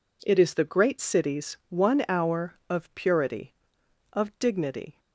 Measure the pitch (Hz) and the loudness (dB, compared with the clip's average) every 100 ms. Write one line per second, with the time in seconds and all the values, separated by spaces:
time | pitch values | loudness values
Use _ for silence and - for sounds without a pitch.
0 | _ _ - 185 175 - 156 185 233 - | _ _ 2 4 4 2 0 2 2 0
1 | - 185 147 143 - - _ 175 202 277 | 0 0 0 -6 -8 -16 _ 0 2 2
2 | - 180 165 165 170 _ _ 175 - - | 0 0 0 -2 -6 _ _ -6 -6 -4
3 | 185 170 131 110 - _ _ _ _ _ | 0 2 0 -4 -12 _ _ _ _ _
4 | _ - 208 _ 247 190 143 127 - _ | _ -6 -6 _ -2 0 -4 -6 -12 _
5 | _ | _